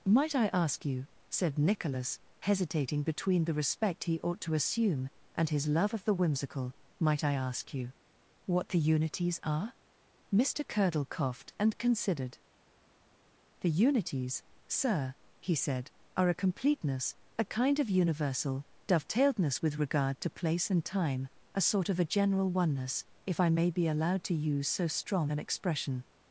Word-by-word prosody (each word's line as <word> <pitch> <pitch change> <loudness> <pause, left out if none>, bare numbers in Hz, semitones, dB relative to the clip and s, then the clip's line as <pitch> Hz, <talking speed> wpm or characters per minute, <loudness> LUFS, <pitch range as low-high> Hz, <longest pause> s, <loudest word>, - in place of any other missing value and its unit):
'Might 275 +10 +5
I 240 -6 +4
ask 175 -7 0
you,' 135 -2 -3 0.2
said 160 -6 0
Nicholas, 145 -7 0 0.2
hesitating 160 -7 0
between 165 +3 +1
the 165 - 0
respect 160 +6 0
he 165 -2 0
ought 175 +1 -3
to 160 -2 -1
assume, 155 - +1 0.3
and 165 -2 +1
his 150 -1 0
love 165 +8 +2
of 215 -4 -4
the 210 - +4
whimsical, 140 -7 -1 0.3
'might 155 -3 +2
I 145 -1 +3
ask 130 -2 -3
you 130 -2 -5 0.5
what 180 -1 0
the 175 - +2
unities 160 +3 +1
are?' 160 +10 -2 0.6
Mister 255 +8 +3
Curdle 180 - +1
coughed 130 -3 -4
and 215 +1 +3
considered. 195 - 0 1.2
'The 175 - +2
unities, 160 - +1 0.2
sir,' 155 - 0 0.3
he 175 - 0
said, 130 -2 -1 0.2
'are 180 -1 +4
a 175 +2 -3
completeness 185 - +1 0.2
a 225 - +3
kind 265 +8 +1
of 280 -7 +1
universal 150 -6 +1 0.2
dovetailedness 190 - +2
with 155 -1 0
regard 135 -2 0
to - - -2
place 170 +2 0
and 175 -5 +2
time 140 -9 -1 0.3
a 195 - +1
sort 195 +1 +3
of 185 -2 +1
a - - +5
general 195 +2 +2
oneness, 145 -8 0 0.2
if 185 -2 -3
I 175 -2 +5
may 165 +2 +3
be 170 0 +1
allowed 160 +4 +1
to 175 - 0
use 150 -2 0
so 170 +2 +1
strong 160 -2 0
an 150 - -1
expression. 145 -8 -2
165 Hz, 155 wpm, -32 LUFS, 145-190 Hz, 1.2 s, Might